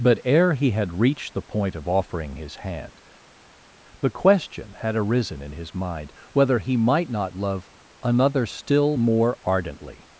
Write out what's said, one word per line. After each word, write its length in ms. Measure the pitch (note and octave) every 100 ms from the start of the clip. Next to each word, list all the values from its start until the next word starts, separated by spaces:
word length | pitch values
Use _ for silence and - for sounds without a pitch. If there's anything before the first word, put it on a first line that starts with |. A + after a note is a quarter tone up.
But 180 | B2 A2
ere 320 | B2+ D3+ F3+
he 160 | C#3 C3+
had 280 | G#2 G2 F2
reached 360 | B2 D3 -
the 80 | F#2+
point 320 | - G#2+ G2
of 120 | E2+ D2+
offering 480 | F#2+ F#2 E2+ D2+
his 200 | C2 D2 -
hand, 380 | G2 D#2+ - - - - - - - - - - - -
the 80 | C3+
question 640 | - F#3 G3 - - A2 G2+
had 180 | A2+ A2
arisen 440 | G#2 B2 A2 D2
in 120 | C#2+
his 200 | D2 E2
mind 380 | F2+ F#2 D#2+ D2+ - -
whether 240 | C#3+ C3 B2+
he 180 | F#2 B2+
might 320 | A2+ D3+ E3
not 260 | A2 F#2+
love 360 | F#2 G2+ G2 - - - -
another 440 | B2 A#2+ C#3 C#3 A#2
still 520 | - - C#3+ D3 D3
more 420 | A#2 A2+ A#2 B2
ardently. 640 | - F#2+ E2+ C#2 C#2+ C2 -